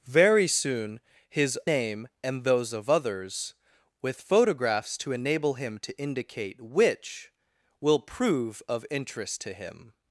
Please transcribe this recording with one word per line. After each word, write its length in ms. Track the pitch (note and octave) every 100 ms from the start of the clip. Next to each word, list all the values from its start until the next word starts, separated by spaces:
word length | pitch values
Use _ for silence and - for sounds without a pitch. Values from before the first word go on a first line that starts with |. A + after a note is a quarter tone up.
Very 440 | - C#3+ G3 G#3+ F3+
soon 520 | - C#3 B2 G#2+ A2 _ _ _
his 300 | - C#3 B2
name 440 | - C#3+ A2+ G#2+ A#2 _
and 200 | C3 C3
those 280 | B2+ B2 A2+
of 180 | A2 G#2+
others, 640 | D#3+ B2+ F#2+ F#2+ - - _ _ _ _ _
with 180 | C3 B2+
photographs 760 | - G3+ A#3+ C#3+ A#2+ G#2+ - -
to 140 | C#3+
enable 420 | B2 C3 D#3 D3
him 240 | B2+ B2+ G#2+
to 180 | - -
indicate 640 | C#3+ B2+ A#2 - G2 F#2+
which, 720 | A2+ D3 A3 G#2+ - - - _ _ _ _ _
will 200 | D3 D3+
prove 640 | - - B3 C#3+ A#2 G#2+ -
of 180 | A#2+ -
interest 520 | C#3+ C3 - F#2+ -
to 120 | G#2
him. 400 | F#2 F2 E2 A2+ _ _